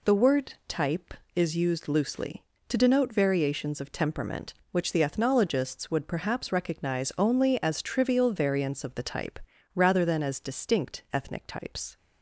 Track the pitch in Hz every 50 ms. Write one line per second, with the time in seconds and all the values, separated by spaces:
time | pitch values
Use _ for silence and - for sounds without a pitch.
0 | _ - 208 202 233 262 285 285 269 - - _ _ - - - 156 135 151 180
1 | _ _ - - _ _ _ 180 170 160 160 170 175 175 170 165 - - 147 156
2 | 143 - - - - - - - _ _ _ _ _ _ - 208 254 247 262 277
3 | 277 - - 214 196 190 190 180 151 143 147 - - 147 147 - 139 - - -
4 | 160 151 156 - 120 101 - - - - - _ _ _ - 180 175 - - 170
5 | 156 147 - - 220 254 269 254 202 - - 131 131 - - - - - 160 160
6 | - - - 165 170 190 233 254 - - 190 180 - - 156 - - 135 131 127
7 | 131 - - - 196 220 247 254 262 269 262 - - 160 156 - - - - 262
8 | 254 247 247 247 247 247 208 165 147 139 139 139 139 135 139 - - 123 - -
9 | - - - - - - _ - - _ _ _ _ _ _ 180 185 185 185 185
10 | 175 165 165 156 151 139 139 - _ 139 131 - - - 226 196 131 - - -
11 | _ _ - 139 - - - - _ - - - - - _ - - - - _
12 | _ _ _ _